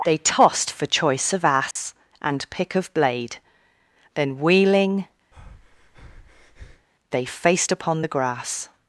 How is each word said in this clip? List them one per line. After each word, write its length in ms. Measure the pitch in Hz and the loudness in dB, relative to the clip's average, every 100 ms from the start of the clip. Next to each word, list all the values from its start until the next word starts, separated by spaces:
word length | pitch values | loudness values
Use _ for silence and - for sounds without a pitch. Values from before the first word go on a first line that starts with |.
They 140 | 170 156 | 0 0
tossed 560 | - - 214 - - | 0 6 4 4 -6
for 140 | - 147 | -4 -2
choice 440 | - 156 131 - | 0 0 0 -2
of 140 | 190 | 0
ass, 480 | 165 135 135 - - _ _ _ | 2 2 -2 -8 -12 _ _ _
And 260 | 151 139 - | -4 -4 -6
pick 240 | - 180 | -6 -2
of 180 | 190 180 | -2 -2
blade, 460 | 160 139 123 120 - _ _ _ _ _ _ _ | 0 0 0 -8 -12 _ _ _ _ _ _ _
then 240 | - 139 135 | -4 -4 0
wheeling, 680 | 156 190 196 196 196 196 185 _ _ - - - _ _ _ - - - - - _ _ - - _ _ _ | 4 4 6 4 2 -2 -6 _ _ -20 -20 -20 _ _ _ -20 -20 -20 -20 -20 _ _ -20 -20 _ _ _
they 140 | 131 | -4
faced 460 | 127 - 170 180 - | -4 0 0 2 -2
upon 300 | 185 - 160 | -2 -2 -4
the 100 | 160 | -4
grass. 600 | 143 127 123 - - - _ | -2 -4 -4 -8 -10 -12 _